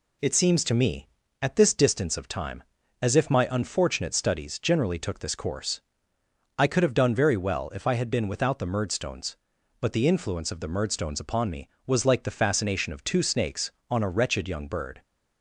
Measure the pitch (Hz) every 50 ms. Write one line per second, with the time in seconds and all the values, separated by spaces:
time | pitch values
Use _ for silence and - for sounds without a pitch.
0 | _ _ _ _ - 135 - - 180 180 175 160 - - 117 117 131 104 71 67
1 | - _ _ _ _ _ _ _ 135 135 - - 214 - - - 147 123 - -
2 | 98 82 - - 78 _ - - 80 67 64 62 - _ _ _ _ _ _ _
3 | - 123 117 160 - - 139 127 123 - 127 123 120 - - 185 180 165 - -
4 | 92 78 - - - 110 90 - 71 73 - - - - 175 165 123 92 87 82
5 | - - 92 - - 87 - - - 95 67 69 - - - - _ _ _ _
6 | _ _ _ _ _ _ _ _ _ _ _ - 139 139 - 185 175 156 113 -
7 | 131 123 113 107 143 160 123 95 90 95 85 67 67 71 - - - 135 127 117
8 | 123 117 117 120 110 98 104 - 127 127 135 - 98 87 92 104 107 - - -
9 | - 69 67 64 - - - _ _ _ _ _ _ _ _ _ - 110 - 110
10 | 117 156 185 170 - 107 90 85 80 - 87 82 - 78 82 98 107 104 - -
11 | 90 78 73 - 80 - - 113 120 104 82 71 69 _ _ _ _ - 131 123
12 | - 131 127 120 _ 113 - - 113 101 98 - 107 104 98 90 - - 78 71
13 | _ - - 180 165 - - 127 92 71 - - - - _ _ _ _ 127 117
14 | 107 95 85 107 123 - - 107 82 92 85 76 73 73 - 85 69 64 - -
15 | _ _ _ _ _ _ _ _